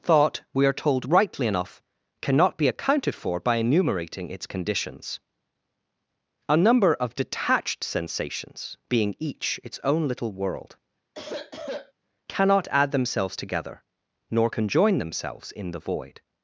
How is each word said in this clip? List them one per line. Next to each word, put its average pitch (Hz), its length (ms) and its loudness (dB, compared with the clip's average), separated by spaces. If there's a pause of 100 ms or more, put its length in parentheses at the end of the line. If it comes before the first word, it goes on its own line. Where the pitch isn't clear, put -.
Thought, 151 400 4 (100)
we 135 140 4
are 135 160 0
told 131 300 0
rightly 180 340 2
enough, 95 360 -2 (400)
cannot 143 360 2
be 151 100 2
accounted 262 460 0
for 90 260 -4
by 117 180 0
enumerating 113 720 0
its - 180 -10
conditions. - 720 -6 (1300)
A 151 80 6
number 202 380 6
of 123 200 -2
detached - 680 -2
sensations, - 920 -6 (120)
being 107 300 2
each - 440 -4
its - 200 -14
own 151 240 2
little 120 240 -2
world, 92 440 -6 (1500)
cannot 196 420 2
add 143 220 2
themselves 120 440 0
together - 480 -6 (480)
nor 113 180 4
conjoin 151 520 2
themselves 80 520 -6
in 92 220 -6
the 85 80 -6
void. 71 400 -4 (240)